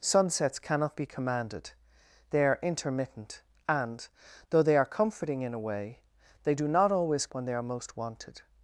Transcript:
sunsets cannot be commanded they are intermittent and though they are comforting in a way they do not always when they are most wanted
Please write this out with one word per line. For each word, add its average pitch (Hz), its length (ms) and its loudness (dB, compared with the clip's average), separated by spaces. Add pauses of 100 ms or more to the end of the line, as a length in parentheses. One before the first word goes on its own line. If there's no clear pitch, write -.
sunsets 180 540 2
cannot 147 380 -2
be 147 100 -4
commanded 120 640 -6 (600)
they 147 120 4
are 135 200 4
intermittent 131 800 -4 (260)
and 120 380 -2 (420)
though 160 140 6
they 151 120 6
are 135 100 6
comforting 151 580 -2
in 120 100 -4
a 117 60 -6
way 107 420 -6 (420)
they 147 120 2
do 147 120 -2
not 180 240 4
always 165 400 0
when 127 160 -6
they 123 80 -2
are 120 80 -2
most 123 340 -8
wanted - 460 -10 (200)